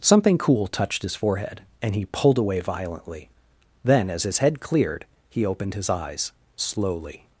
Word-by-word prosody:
Something 205 -4 +8
cool 130 -10 +3
touched 95 - -2
his - - -3
forehead 105 -2 -3 0.2
and 110 -3 -2
he 105 -1 -2
pulled 135 +7 +3
away 100 -5 0
violently, 85 -3 -8 0.5
then 125 -7 +4
as 85 -1 -2
his 100 -3 +2
head 145 +2 +3
cleared 155 -2 0 0.2
he 115 - -1
opened 100 0 -4
his 100 -3 -1
eyes 80 -6 -3 0.2
slowly. 95 -6 -3
100 Hz, 160 wpm, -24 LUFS, 90-130 Hz, 0.5 s, Something